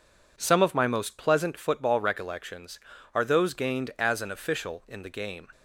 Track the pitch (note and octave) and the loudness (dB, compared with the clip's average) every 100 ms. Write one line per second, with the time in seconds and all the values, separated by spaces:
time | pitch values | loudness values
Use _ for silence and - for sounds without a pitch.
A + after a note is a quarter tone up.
0 | _ _ _ _ - F3 F#3+ C#3 B2 A#2 | _ _ _ _ 4 6 6 4 2 2
1 | G#2 - - D#3 E3+ - - C#3 C3 A#2+ | -4 -4 2 4 2 -4 -4 0 2 2
2 | G#2 G2+ F2+ F2 - F2+ F2 - - - | 2 -2 -6 -8 -10 -14 -14 -18 -18 -20
3 | - A#2 A#2+ D#3 F3+ C#3 C3 C3 B2+ - | -6 -2 2 4 2 -2 -2 -2 -4 0
4 | A2+ A2+ G#2 F#2+ - D#3 - E2+ - A2 | 0 0 -4 -6 -4 -4 -4 -10 -12 -14
5 | F#2 G#2 G#2 F2 E2 - | -12 -8 -8 -8 -16 -20